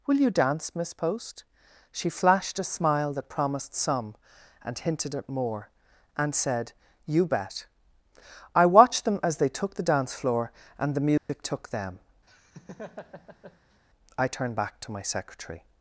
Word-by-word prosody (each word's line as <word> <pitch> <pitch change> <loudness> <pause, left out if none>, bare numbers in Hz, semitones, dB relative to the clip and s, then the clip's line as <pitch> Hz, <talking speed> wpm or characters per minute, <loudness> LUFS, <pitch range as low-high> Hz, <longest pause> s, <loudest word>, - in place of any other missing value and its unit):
"Will 280 0 +4
you 270 -3 +4
dance, 155 -2 0
Miss 170 0 -5
Post?" 170 +8 -5 0.5
She 175 - -3
flashed 185 +4 +3
a 190 - -2
smile 150 -4 0
that 135 -1 -8
promised 140 -2 -3
some 120 -7 -1 0.5
and 120 0 -7
hinted 155 -1 -3
at 140 - -7
more, 120 -6 -4 0.5
and 150 0 0
said, 120 -5 -1 0.3
"You 165 +4 +2
bet!" 95 -10 -4 0.9
I 175 - +8
watched 225 +8 +9
them 210 -4 +1
as 170 -3 0
they 140 - +2
took 195 +8 -6
the 180 -5 0
dance 135 -4 +1
floor 120 -3 -2 0.3
and 140 +2 -1
the 145 +1 +1
music 150 -1 0
took 140 - -6
them. 95 -3 -7 2.2
I 130 0 +1
turned 125 -3 -5
back 105 -1 -4
to 110 - -10
my 100 -1 -9
secretary. - - -7
145 Hz, 150 wpm, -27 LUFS, 125-170 Hz, 2.2 s, watched